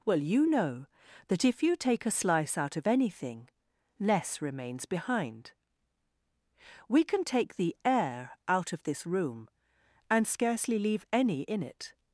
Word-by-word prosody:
Well, 210 -8 +3
you 220 - +3
know 145 - 0 0.4
that 190 +3 0
if 250 +1 +3
you 340 +3 +4
take 245 -7 0
a - - +2
slice 165 -7 +2
out 145 -2 -3
of 160 - -2
anything, 150 - 0 0.5
less 200 -3 +1
remains 130 -4 -7
behind. 185 - -4 1.4
We 300 +8 +6
can 380 +3 0
take 255 -6 -1
the 175 -3 -1
air 135 - 0
out 185 -1 +1
of 170 -2 -8
this 150 +2 -5
room, 145 -12 -3 0.6
and 225 0 +5
scarcely 235 0 +1
leave 215 0 -1
any 225 - +2
in 210 +5 -4
it. 130 - -11
190 Hz, 150 wpm, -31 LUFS, 145-235 Hz, 1.4 s, We